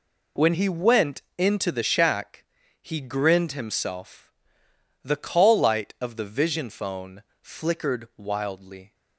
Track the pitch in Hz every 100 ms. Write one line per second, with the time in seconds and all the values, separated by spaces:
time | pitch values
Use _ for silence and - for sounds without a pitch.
0 | _ _ _ - 160 170 196 165 196 247
1 | 147 139 _ - 190 208 180 123 110 -
2 | 165 104 - - _ _ _ _ - 160
3 | 131 135 151 175 170 143 113 - 101 90
4 | 95 - _ _ _ _ _ _ _ _
5 | 127 147 - 170 208 214 123 110 104 -
6 | 123 113 104 110 165 156 120 - 98 95
7 | 92 95 _ _ - - 160 165 151 123
8 | 113 - 101 104 104 95 95 95 95 _
9 | _